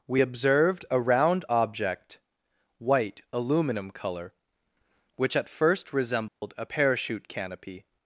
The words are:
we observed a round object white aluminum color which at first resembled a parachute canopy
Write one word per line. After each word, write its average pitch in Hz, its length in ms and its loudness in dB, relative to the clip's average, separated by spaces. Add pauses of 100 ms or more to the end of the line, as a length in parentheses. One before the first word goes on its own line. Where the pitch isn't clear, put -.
we 131 140 2
observed 135 680 2
a 131 100 2
round 135 500 2
object 110 680 -2 (600)
white 117 440 0 (100)
aluminum 120 580 0
color 90 420 -8 (840)
which 131 200 0
at 151 120 0
first - 440 0
resembled 117 640 -2
a 113 100 -8
parachute 123 640 -2
canopy 92 580 -10 (200)